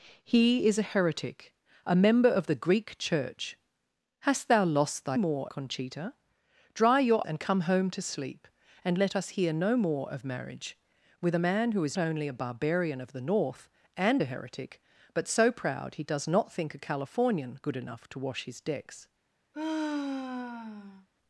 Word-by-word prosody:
He 240 -1 +5
is 215 -1 +4
a 210 - -2
heretic 175 -6 -1 0.3
a 180 - +2
member 225 +6 +7
of 195 -5 +1
the 155 - +2
Greek 190 +8 +1
Church! - - -3 0.6
Hast 280 -3 +1
thou 230 -5 +7
lost 150 -4 +1
thy - - -2
more, 160 - 0
Conchita? 135 - -7 0.6
Dry 235 +5 +6
your 230 -5 +4
and 155 -1 -5
come 190 +2 +1
home 185 +1 +2
to 195 - -7
sleep, 145 -7 -7 0.3
and 180 0 0
let 195 -1 +2
us 195 0 -3
hear 175 -5 +1
no 190 +10 +1
more 160 - 0
of 140 -2 -9
marriage 125 -2 -8 0.4
with 175 0 0
a 175 0 +2
man 220 +6 +2
who 195 -6 0
is 145 +5 -3
only 160 -4 -1
a 130 -2 -9
barbarian 150 +4 -1
of 125 +1 -14
the 130 -3 -10
north 195 +6 -1 0.3
and 225 +9 +4
a - - +2
heretic, - - -10 0.4
but - - -1
so 230 +1 +5
proud 245 - -5
he 155 - -7
does 150 -1 -4
not 195 +8 +2
think 155 -5 -5
a - - -14
Californian 145 - -2
good 145 -2 -4
enough 120 -2 -11
to 135 - -11
wash 130 -3 -5
his 125 0 -12
decks." - - -8
175 Hz, 170 wpm, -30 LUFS, 145-210 Hz, 0.6 s, member